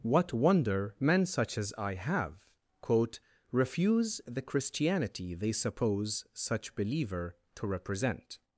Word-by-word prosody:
What 160 +8 +3
wonder 115 - +3
men 180 +7 +5
such 140 -11 -1
as 105 -1 -2
I 100 -2 -3
have 95 0 -3 0.3
quote 115 -1 +2 0.3
refuse 200 - +2
the 120 +2 -5
Christianity 135 - -1
they 105 +6 -1
suppose 105 -1 0
such - - -3
'believer' 100 - -3 0.2
to 110 - -5
represent! 95 0 -3
115 Hz, 120 wpm, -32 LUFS, 100-155 Hz, 0.3 s, men